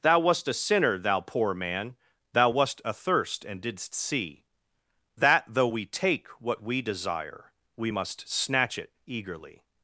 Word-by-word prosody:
Thou 165 +2 +7
wast 175 0 +2
a - - +1
sinner, 205 - +3
thou 95 0 +1
poor 105 -4 -1
man! 95 +6 -5 0.4
Thou 120 +1 +7
wast 135 +3 +1
athirst, - - -1
and 95 -3 -10
didst 115 -6 -7
see - - -3 0.7
That, - - +7
though 125 +2 +2
we 115 -3 -3
take 190 - 0
what 120 -1 -4
we 120 +4 -2
desire, 105 -6 -6 0.2
We 115 0 -3
must 95 -4 -5
snatch - - +2
it - - -13
eagerly. 95 -9 -10
115 Hz, 150 wpm, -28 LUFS, 95-130 Hz, 0.7 s, Thou